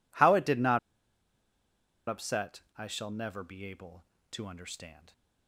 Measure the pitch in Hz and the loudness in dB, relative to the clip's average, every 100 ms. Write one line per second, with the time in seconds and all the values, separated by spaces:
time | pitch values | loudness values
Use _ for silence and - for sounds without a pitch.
0 | _ - 156 196 151 127 127 120 _ _ | _ 6 8 8 4 2 4 2 _ _
1 | _ _ _ _ _ _ _ _ _ _ | _ _ _ _ _ _ _ _ _ _
2 | - 107 - 110 98 - _ - 107 - | -8 -6 -4 -4 -4 -12 _ -14 -10 -8
3 | 104 107 110 98 90 95 98 92 90 90 | -8 -6 -6 -8 -12 -12 -12 -12 -16 -20
4 | _ _ _ - 101 87 87 - 85 73 | _ _ _ -12 -10 -12 -14 -14 -16 -20
5 | 82 _ _ _ | -20 _ _ _